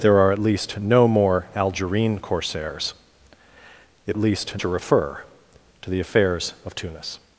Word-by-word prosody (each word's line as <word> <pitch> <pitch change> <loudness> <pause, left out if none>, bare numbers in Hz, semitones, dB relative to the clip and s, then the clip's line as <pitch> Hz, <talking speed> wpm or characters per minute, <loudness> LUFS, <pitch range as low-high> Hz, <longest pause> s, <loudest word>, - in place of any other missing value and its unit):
There 105 -2 +7
are 95 0 +6
at 100 - -1
least 105 -1 -1
no 120 +4 +6
more 100 -5 +3
Algerine 100 +2 0
Corsairs. 95 - -4 1.1
It 105 - -3
least 105 -2 -1
to - - -3
refer 70 -3 0 0.6
to - - -12
the 95 0 -2
affairs 90 -1 +1
of - - -12
Tunis. - - -9
100 Hz, 140 wpm, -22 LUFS, 95-105 Hz, 1.1 s, There